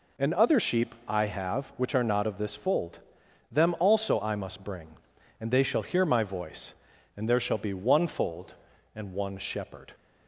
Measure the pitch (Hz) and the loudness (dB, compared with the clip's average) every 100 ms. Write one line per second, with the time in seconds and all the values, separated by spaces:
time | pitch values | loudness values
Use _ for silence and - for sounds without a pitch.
0 | _ - 139 170 233 277 - 117 117 - | _ -4 -2 2 4 4 4 0 0 -6
1 | - 107 107 95 92 110 143 - 127 131 | -2 0 0 -2 -2 -2 -4 -4 0 2
2 | 117 104 104 98 104 - 185 180 85 - | 2 2 0 -2 -6 -4 -2 -2 -2 -12
3 | - _ _ _ _ 120 170 175 185 220 | -20 _ _ _ _ 2 2 4 4 4
4 | - 113 107 104 95 - 101 90 78 78 | 4 0 2 -2 -4 -8 -8 -8 -10 -20
5 | _ _ _ _ 113 131 135 120 101 175 | _ _ _ _ 0 2 2 0 0 0
6 | 180 120 101 95 82 - - - _ _ | 2 2 2 -4 -6 -10 -12 -16 _ _
7 | _ - 110 120 - 110 104 95 104 147 | _ -6 0 0 0 -2 -2 -2 2 2
8 | 170 - 98 82 90 - _ _ _ 107 | 2 -2 -4 -4 -14 -20 _ _ _ -12
9 | 101 92 98 95 - 104 95 - 65 - | -8 -4 -4 -6 -6 -8 -8 -14 -18 -20
10 | _ _ | _ _